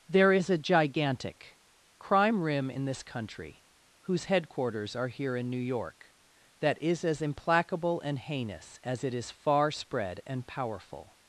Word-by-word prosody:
There 190 +2 +8
is 190 -2 +3
a 185 - +5
gigantic 150 -4 +1 0.4
Crime 205 +1 +4
Rim 140 -4 0
in 135 +1 -5
this 135 -2 -4
country, 110 -5 -11 0.4
whose 180 -2 -2
headquarters 125 - -1
are 125 +1 -2
here 125 +1 -4
in 125 0 -4
New 125 0 -3
York, 125 0 -6 0.5
that - - +1
is 170 +3 0
as 160 -2 0
implacable 170 +3 +1
and 145 -1 -4
heinous 120 - -8
as 125 +1 -5
it 130 -2 -2
is 120 -2 -5
far 150 0 +3
spread 90 -10 -5
and 130 -2 -7
powerful. 110 -9 -8
140 Hz, 155 wpm, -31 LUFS, 125-170 Hz, 0.5 s, There